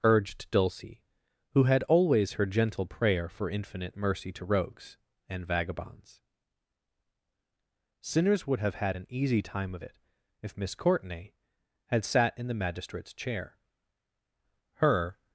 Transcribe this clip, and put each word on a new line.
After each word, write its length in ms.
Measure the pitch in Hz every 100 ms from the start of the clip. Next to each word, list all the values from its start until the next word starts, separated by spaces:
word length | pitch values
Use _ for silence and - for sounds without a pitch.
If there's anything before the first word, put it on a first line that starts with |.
urged 460 | 113 110 98 - -
Dulcie, 520 | 104 92 - - - _ _ _ _ _
who 140 | 139
had 200 | 127 135
always 500 | - 165 180 120 98
her 120 | -
gentle 400 | 98 101 110 -
prayer 440 | 92 - 110 90 85
for 200 | - 95
infinite 460 | 101 98 92 90
mercy 360 | - 101 95 92
to 120 | -
rogues 520 | 92 101 87 - - - _ _ _
and 180 | 92 90
vagabonds. 760 | 87 85 82 80 80 - - _ _ _ _ _ _ _ _ _ _ _ _ _ _ _ _ _ _
Sinners 480 | - 156 185 208 -
would 120 | 123
have 160 | 104
had 220 | - 101
an 120 | 92 -
easy 340 | 127 135 113
time 320 | - 98 95
of 100 | 90
it 160 | - _ _ _ _ _
if 160 | 104 -
Miss 180 | 95 -
Courtenay 580 | 175 180 92 85 95 _ _ _ _ _ _
had 180 | 117
sat 340 | - 127 117 -
in 100 | 123
the 60 |
magistrate's 600 | 113 90 87 - 90 -
chair. 440 | - 131 107 - _ _ _ _ _ _ _ _ _ _ _ _
Her 440 | _ 156 98 85 - _